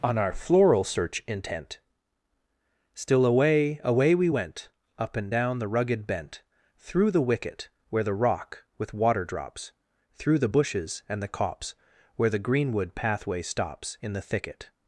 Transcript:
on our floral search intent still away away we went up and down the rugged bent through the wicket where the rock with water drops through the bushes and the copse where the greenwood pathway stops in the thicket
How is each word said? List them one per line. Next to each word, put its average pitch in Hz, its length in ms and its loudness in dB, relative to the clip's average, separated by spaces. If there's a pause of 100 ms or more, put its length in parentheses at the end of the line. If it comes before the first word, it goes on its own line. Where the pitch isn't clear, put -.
on 120 140 0
our 98 160 0
floral 170 500 6
search - 440 -4
intent 87 520 -8 (1160)
still 131 280 2
away 147 600 4
away 135 320 4
we 175 160 2
went 104 400 -4 (280)
up 113 200 -6
and 101 120 -4
down 123 320 0
the 110 80 -4
rugged 117 400 -2
bent 82 360 -8 (360)
through 202 340 0
the 175 80 4
wicket - 480 -2 (200)
where 110 140 0
the 101 100 0
rock 101 520 -2 (120)
with - 160 -6
water 107 320 2
drops 78 480 -10 (420)
through 151 240 2
the 127 100 2
bushes 101 600 -2
and 104 140 -6
the 101 60 -6
copse - 480 -6 (400)
where 113 140 2
the 104 100 0
greenwood 120 560 0
pathway 101 460 -4
stops - 600 -8
in 104 120 -6
the 98 80 -6
thicket - 480 -8 (180)